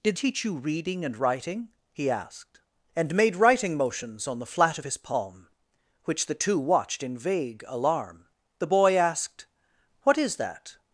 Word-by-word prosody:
"Did 215 -2 +2
teach 255 +7 -1
you 205 -8 -3
reading 165 +5 -4
and 120 - -5
writing?" 155 - -2 0.2
he 140 -3 -1
asked, - - -7 0.4
and 165 0 -1
made 220 -2 +5
writing 225 -7 +5
motions 115 -5 -3
on 125 -2 -5
the 120 - -10
flat 165 -3 +4
of 155 - -11
his 140 -3 -3
palm, 95 -3 -6 0.6
which - - 0
the 150 - -4
two 205 +5 +1
watched 135 - +1
in 125 -2 -7
vague 135 - -3
alarm. 105 - -2 0.3
The 175 - -2
boy 190 +1 +6
asked: 170 -2 +1 0.6
"What 280 +1 +5
is 295 -4 0
that?" - - -8
160 Hz, 170 wpm, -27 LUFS, 125-195 Hz, 0.6 s, boy